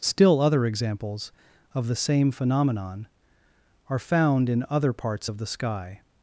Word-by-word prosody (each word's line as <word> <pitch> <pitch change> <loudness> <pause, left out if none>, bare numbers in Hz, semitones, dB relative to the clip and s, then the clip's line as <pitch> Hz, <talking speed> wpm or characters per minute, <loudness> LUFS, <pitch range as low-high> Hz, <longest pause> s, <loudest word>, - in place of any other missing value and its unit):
Still 185 -7 +6
other 145 -4 +3
examples 105 -2 -5 0.4
of 130 -3 -3
the 125 - -1
same 140 +2 +2
phenomenon 120 -7 -1 0.8
are 135 -1 -2
found 140 -5 +2
in 120 +1 0
other 145 -3 +1
parts 115 -2 -6
of 110 -2 -8
the 110 - -7
sky. 100 -5 -6
125 Hz, 145 wpm, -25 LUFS, 110-140 Hz, 0.8 s, Still